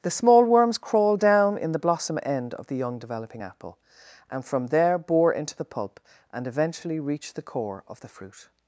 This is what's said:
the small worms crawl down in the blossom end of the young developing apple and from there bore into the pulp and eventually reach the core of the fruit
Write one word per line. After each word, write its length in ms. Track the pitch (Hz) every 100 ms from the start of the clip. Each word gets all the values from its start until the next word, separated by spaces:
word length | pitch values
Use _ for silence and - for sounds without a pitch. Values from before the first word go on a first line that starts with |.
the 80 | 180
small 320 | - 233 240
worms 340 | 240 233 233 220
crawl 400 | - 220 208 208
down 400 | 208 208 202 208
in 160 | 165
the 60 | 160
blossom 380 | 170 165 - 156
end 300 | 135 139 123
of 120 | - 107
the 80 |
young 220 | 131 123 123
developing 460 | 117 113 113 113
apple 360 | 95 - 87 - _ _ - - _
and 140 | 131
from 220 | - 131 123
there 320 | 156 170 180
bore 340 | 165 165 165
into 240 | - 151 -
the 80 |
pulp 340 | 151 - 101 - _ _ _
and 140 | 120 127
eventually 520 | 127 160 165 170 160
reach 340 | 143 147 -
the 100 | -
core 400 | - 131 107 95 -
of 140 | -
the 80 | -
fruit 400 | - 95 - - _